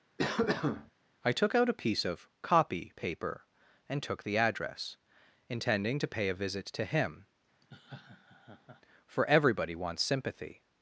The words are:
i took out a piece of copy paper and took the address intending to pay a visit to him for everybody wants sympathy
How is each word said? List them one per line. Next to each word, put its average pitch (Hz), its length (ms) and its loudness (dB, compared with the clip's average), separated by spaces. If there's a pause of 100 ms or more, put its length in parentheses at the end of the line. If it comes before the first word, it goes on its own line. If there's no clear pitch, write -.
(1200)
i 123 100 0
took 208 220 0
out 240 140 4
a 233 60 -2
piece - 300 -2
of 87 240 -6 (120)
copy 120 540 2
paper - 500 -6 (440)
and 143 120 -4
took - 220 -6
the 104 140 0
address - 600 -2 (520)
intending 117 500 0
to 151 80 0
pay 101 220 -2
a 92 60 0
visit 95 320 -4
to - 180 -4
him 98 400 -2 (1800)
for - 200 2
everybody 107 480 6
wants 85 280 -4
sympathy 113 600 -4 (180)